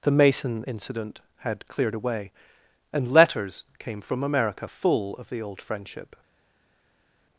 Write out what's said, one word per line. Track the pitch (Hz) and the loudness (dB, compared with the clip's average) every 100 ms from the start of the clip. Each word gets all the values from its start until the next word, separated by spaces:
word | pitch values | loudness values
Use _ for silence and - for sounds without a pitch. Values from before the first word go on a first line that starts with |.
The | - | 4
Mason | 143 143 139 131 113 | 6 6 6 -2 -4
incident | - 113 - 113 107 - _ _ | -6 -8 -6 -6 -6 -10 _ _
had | 117 104 - | -6 -6 -8
cleared | - 120 | -2 -2
away, | 110 123 113 98 _ - _ _ _ _ | 0 -2 -4 -8 _ -20 _ _ _ _
and | 147 123 | -4 4
letters | 143 165 123 98 - - _ | 6 6 4 -6 -8 -18 _
came | - 104 | -10 -10
from | - 127 | -4 -4
America | 143 143 110 101 113 | 0 0 0 -2 -12
full | - 185 131 98 101 | -2 0 0 -2 -8
of | 117 | -8
the | 120 | -8
old | 104 95 | -8 -12
friendship. | - 107 98 - - - _ _ _ _ _ _ _ _ _ _ _ | -8 -8 -8 -14 -14 -20 _ _ _ _ _ _ _ _ _ _ _